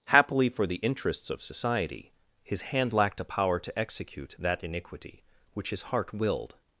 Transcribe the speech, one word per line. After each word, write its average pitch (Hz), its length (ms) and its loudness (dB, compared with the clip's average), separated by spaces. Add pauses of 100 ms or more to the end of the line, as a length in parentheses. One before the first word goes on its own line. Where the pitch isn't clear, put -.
Happily 135 440 6
for 107 180 0
the 87 80 -2
interests 107 540 -2
of 65 120 -6
society, 87 720 -4 (300)
his 98 200 -4
hand 131 300 0
lacked 104 260 4
a 95 60 -4
power 92 340 2
to - 200 -6
execute - 580 -8
that 87 260 -2
iniquity - 600 -10 (300)
which - 180 -6
his 101 120 -6
heart - 300 -2
willed. 98 420 -2 (240)